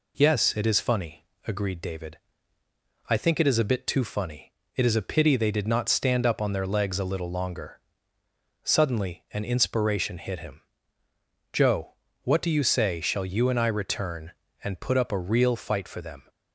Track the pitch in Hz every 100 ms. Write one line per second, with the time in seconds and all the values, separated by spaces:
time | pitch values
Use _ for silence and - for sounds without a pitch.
0 | _ - 143 139 - 110 110 104 - 110
1 | 82 - _ _ - 101 101 87 87 80
2 | 78 - _ _ _ _ _ _ _ _
3 | - 113 170 165 147 117 104 127 - 139
4 | 123 - 87 73 - _ _ - 123 110
5 | - - 156 131 107 104 101 117 107 -
6 | 131 123 120 113 104 98 95 104 101 92
7 | 95 92 87 90 92 82 76 - _ _
8 | _ _ _ _ _ _ - - 151 117
9 | 95 85 _ 107 107 123 - 117 107 104
10 | - 92 - 92 78 71 _ _ _ _
11 | _ _ _ _ _ - 135 95 - _
12 | _ _ - 160 170 151 131 - 104 85
13 | - 98 95 98 123 123 117 104 98 -
14 | 92 82 82 _ _ _ 104 95 - 127
15 | 123 98 90 117 123 120 - 104 92 -
16 | 80 71 _ _ _